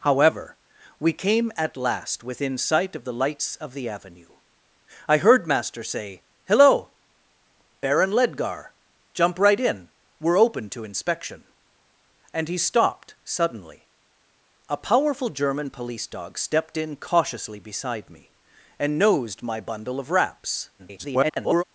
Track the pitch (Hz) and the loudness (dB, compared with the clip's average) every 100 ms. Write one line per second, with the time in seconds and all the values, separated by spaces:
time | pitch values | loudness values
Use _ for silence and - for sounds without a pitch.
0 | 147 135 156 107 80 - _ _ - _ | 2 4 4 2 -12 -18 _ _ -20 _
1 | 160 156 190 226 233 - 156 - 127 101 | 0 0 0 2 0 -2 -4 -2 -2 -2
2 | - - 120 123 139 131 - 160 190 151 | -6 -8 -8 -4 -4 -2 2 2 0 -8
3 | 127 120 139 151 - - 147 135 120 101 | -8 -2 -2 -2 -8 -8 -10 -8 -8 -8
4 | 95 87 82 _ _ _ _ _ _ - | -12 -20 -20 _ _ _ _ _ _ -14
5 | - 151 180 254 165 135 113 117 110 123 | 2 4 6 6 4 -2 -2 -10 -8 -8
6 | 104 92 _ _ - 226 285 226 - _ | -8 -14 _ _ 2 6 8 6 -2 _
7 | _ _ _ _ _ _ _ _ 135 151 | _ _ _ _ _ _ _ _ 0 2
8 | 190 214 240 151 110 85 76 _ _ _ | 2 2 0 -2 -6 -6 -12 _ _ _
9 | _ - 175 175 202 208 247 104 87 _ | _ 0 0 4 4 4 0 -2 -10 _
10 | _ _ 160 175 233 135 104 120 107 98 | _ _ 2 4 4 2 -8 -8 -8 -6
11 | - 165 - 87 _ _ _ _ _ _ | -4 -4 -8 -14 _ _ _ _ _ _
12 | _ _ _ 165 160 180 - 240 190 - | _ _ _ -8 -4 -4 0 2 2 0
13 | - - - - 165 113 82 73 _ _ | -20 -20 -12 -2 -2 -2 -16 -20 _ _
14 | _ _ _ _ _ _ _ 147 - 233 | _ _ _ _ _ _ _ -8 2 2
15 | 302 269 247 139 139 139 143 127 123 117 | 2 -2 -6 -2 -2 -2 -8 -8 -10 -8
16 | - 101 87 - - 151 160 160 156 143 | -10 -10 -10 -8 -2 -2 -2 -8 -8 -10
17 | - 175 151 113 - 104 101 - 131 113 | 2 2 2 -6 -10 -12 -12 -8 -6 -6
18 | - 78 _ _ _ _ _ _ 147 151 | -10 -20 _ _ _ _ _ _ -2 2
19 | 208 170 117 - 120 110 101 110 110 131 | 4 4 -2 -8 -6 -6 -6 -8 -6 -8
20 | 127 180 127 - - - - _ - 98 | 0 0 0 -4 -8 -8 -10 _ -18 -12
21 | 147 131 151 - 127 170 180 | -2 2 2 0 0 0 2